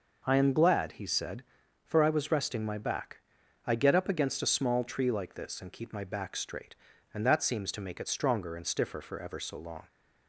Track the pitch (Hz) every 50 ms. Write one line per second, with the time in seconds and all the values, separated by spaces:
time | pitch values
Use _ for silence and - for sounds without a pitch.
0 | _ _ _ _ _ 135 131 135 139 139 131 151 160 180 165 101 80 76 - -
1 | 101 - - - 82 78 95 120 - _ _ _ _ _ _ _ _ _ - 160
2 | 151 156 156 151 139 - 160 143 - - - 110 110 107 104 107 110 127 101 76
3 | - _ - - _ _ _ _ _ _ _ _ _ - 120 117 135 139 143 185
4 | 180 - 185 151 143 135 - - 143 - - - 139 123 123 123 123 - - -
5 | 131 123 113 104 92 - - - 82 - - - 95 90 - - 117 113 - 104
6 | 101 92 104 101 95 - - - - - - 73 - - - _ - - - _
7 | _ _ - 104 110 123 147 156 - - 123 110 98 92 - - 98 92 87 -
8 | - - - - - 139 120 107 87 85 82 85 85 - - - 120 - - 78
9 | - - 98 - 92 87 - 78 - - - 76 82 82 82 80 - - _ _
10 | _ _ _ _ _